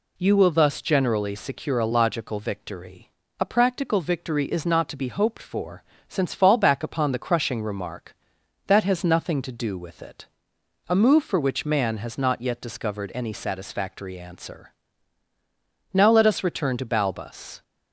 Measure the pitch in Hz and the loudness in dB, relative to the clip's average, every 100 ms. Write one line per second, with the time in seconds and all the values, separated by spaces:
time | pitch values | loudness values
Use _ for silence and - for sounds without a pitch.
0 | _ _ 180 202 185 156 147 - - 147 | _ _ 2 4 4 4 2 0 0 2
1 | 127 110 101 101 - - - 123 113 120 | 4 0 -2 -6 -8 -8 -4 0 2 2
2 | 113 117 - 107 107 101 - 92 90 87 | 2 0 -6 -6 -4 -6 -8 -10 -12 -18
3 | - _ _ _ 185 - 247 - 269 202 | -20 _ _ _ -2 2 2 0 -2 -2
4 | 151 175 - 151 143 170 170 165 156 131 | 0 -4 -2 -2 0 -2 0 0 0 -4
5 | 127 165 220 - - 110 80 90 _ _ | -6 0 -2 -2 -8 -8 -6 -12 _ _
6 | _ - 180 - 190 220 185 139 147 - | _ -4 -2 4 6 6 4 2 -2 -2
7 | 147 123 - 165 - 120 107 101 87 87 | 0 -2 0 -2 0 -4 -4 -4 -6 -10
8 | - _ _ _ _ _ - 202 185 185 | -18 _ _ _ _ _ 2 2 4 0
9 | 175 165 - 147 131 120 113 92 85 - | 2 2 2 -4 -4 -4 -4 -4 -8 -14
10 | - - - _ _ _ _ _ - 185 | -16 -16 -20 _ _ _ _ _ -2 2
11 | 226 302 - 175 135 - 151 151 117 110 | 6 4 4 0 0 -2 -2 0 0 -2
12 | 117 - 131 123 123 120 117 - 110 101 | -6 -2 -2 0 -2 -4 -8 -6 -6 -4
13 | 101 127 117 104 107 95 95 - 95 - | -6 -4 -6 -4 -6 -6 -6 -6 -6 -6
14 | 95 90 87 90 - - - _ _ _ | -10 -10 -12 -14 -14 -16 -18 _ _ _
15 | _ _ _ _ _ _ _ _ _ 185 | _ _ _ _ _ _ _ _ _ 4
16 | 208 226 220 - 180 - 139 123 123 110 | 6 6 4 2 -4 -2 -4 -4 -2 0
17 | 101 90 - - - - _ _ _ | 0 -2 -12 -16 -18 -20 _ _ _